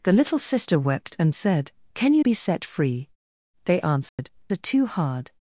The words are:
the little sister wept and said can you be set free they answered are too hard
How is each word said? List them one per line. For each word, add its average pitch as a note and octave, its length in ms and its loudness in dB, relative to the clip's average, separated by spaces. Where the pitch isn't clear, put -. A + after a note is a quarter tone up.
the F3+ 100 4
little C#4+ 260 2
sister A#3 400 0
wept C3+ 400 -4
and D#3 160 2
said E3 360 0
can C#4+ 220 2
you D4+ 80 4
be B3 140 2
set - 280 -2
free C3 460 -4
they F3 160 2
answered C#3 500 -4
are - 160 -4
too C4+ 180 2
hard C3+ 460 -4